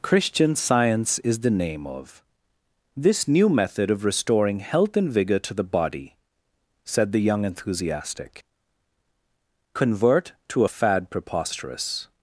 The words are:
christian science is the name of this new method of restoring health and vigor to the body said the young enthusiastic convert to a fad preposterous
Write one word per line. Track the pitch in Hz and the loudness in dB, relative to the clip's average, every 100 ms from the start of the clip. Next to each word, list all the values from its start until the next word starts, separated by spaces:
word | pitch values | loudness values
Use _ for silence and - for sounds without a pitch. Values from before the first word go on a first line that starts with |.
christian | - 190 - - 156 | 4 2 2 2 2
science | 156 - 123 117 110 110 - | 2 2 4 4 2 0 -2
is | 117 113 | -2 0
the | 120 | 2
name | 101 87 76 | 2 0 -4
of | 71 65 65 - _ _ _ _ _ _ _ - | -10 -12 -14 -20 _ _ _ _ _ _ _ -8
this | 160 208 - | -4 -4 0
new | 156 214 | 2 4
method | 131 95 - 101 | 2 0 -2 -2
of | 101 | 0
restoring | 104 - - 110 104 101 | -2 -2 0 0 0 -4
health | 101 156 208 208 | -2 0 0 0
and | 180 | 0
vigor | 107 95 98 | 0 2 0
to | - | -2
the | 98 | -6
body | 92 90 80 71 67 _ _ _ _ _ _ _ | -2 0 -2 -4 -14 _ _ _ _ _ _ _
said | - - 104 | -4 0 2
the | 107 | 2
young | 104 104 | 2 2
enthusiastic | 101 87 - 90 85 73 - - 69 - _ _ _ _ _ _ _ _ _ _ _ _ _ | -2 -4 -6 -4 -4 -6 -8 -12 -14 -18 _ _ _ _ _ _ _ _ _ _ _ _ _
convert | - 127 104 117 156 - _ - | 0 0 4 4 4 0 _ -4
to | 135 | 2
a | 104 | 2
fad | - 110 95 90 | 2 2 2 -2
preposterous | 90 - 87 85 - 65 62 - - - _ | -8 -4 -4 -4 -8 -10 -8 -6 -8 -10 _